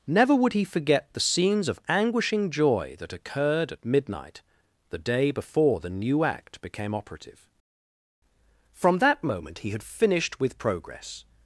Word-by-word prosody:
Never 255 +7 +6
would 250 -3 +3
he 205 -1 +1
forget 155 -7 0
the - - -9
scenes 195 +3 +2
of - - -4
anguishing 210 +1 +1
joy 150 0 +1
that - - -12
occurred 150 +3 -2
at - - -14
midnight 120 -5 -2 0.5
the - - -8
day 130 +4 0
before 155 +1 +1
the 90 - -10
new 120 - -1
Act 155 - -4
became 105 0 -8
operative. 105 -1 -11 1.3
From 180 0 +3
that 285 +2 +4
moment 85 -2 -5
he 105 - -7
had 110 0 -7
finished 180 - 0
with 130 -2 -2
progress... - - -6
155 Hz, 150 wpm, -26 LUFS, 120-205 Hz, 1.3 s, Never